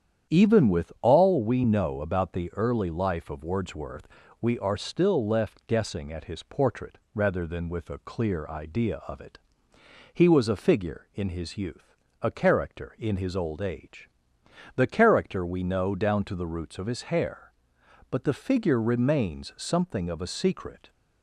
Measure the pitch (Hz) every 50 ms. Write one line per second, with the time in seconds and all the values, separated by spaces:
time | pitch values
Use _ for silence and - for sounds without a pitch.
0 | _ _ _ _ _ _ 151 175 220 202 233 214 143 104 87 85 82 - - _
1 | - 120 135 165 190 196 185 143 107 107 127 127 127 113 104 104 92 73 67 67
2 | 76 80 95 92 95 - - 95 87 85 - 92 107 123 123 113 98 85 80 82
3 | 95 95 90 85 - - 73 71 76 82 92 98 92 - - 78 73 64 64 -
4 | - - - - - - - _ - 117 120 - - 98 127 - - - - -
5 | 180 202 190 147 110 104 110 113 110 - _ - _ - 113 113 107 - - 87
6 | 73 73 80 78 - - 82 - - _ - - 139 120 - - - - - -
7 | _ _ _ 107 104 101 87 90 87 80 85 85 85 82 85 85 - - 73 -
8 | _ - - - 117 107 95 78 76 - 76 78 78 80 78 117 117 107 85 -
9 | - - 78 73 - - - - _ _ _ _ _ _ _ _ - - - -
10 | - - _ - 170 175 165 143 110 110 104 - - - 170 110 90 80 64 -
11 | - _ _ - 98 95 87 90 87 - - 110 98 82 - - _ _ _ _
12 | _ _ _ _ - 113 - - - 185 151 95 73 - _ - 78 - - -
13 | 120 110 101 92 95 92 87 95 85 80 78 76 101 95 80 67 - - - -
14 | - _ _ _ _ _ _ _ _ _ _ - - - - - 127 - - -
15 | 226 226 180 110 87 - - 98 87 87 90 92 92 90 92 92 92 98 101 92
16 | 107 104 104 104 98 - 101 87 90 82 82 82 82 - - - 92 113 123 -
17 | - - 170 170 120 73 - - - - _ _ _ _ _ _ _ _ - _
18 | - _ - 131 _ 151 135 - - - 269 254 220 185 135 117 107 113 120 120
19 | 120 135 156 147 110 87 76 69 71 - - - - - - 175 180 _ - 107
20 | 90 85 85 80 90 - - - - 190 180 - - - - _ - - _ _
21 | _ _ _ _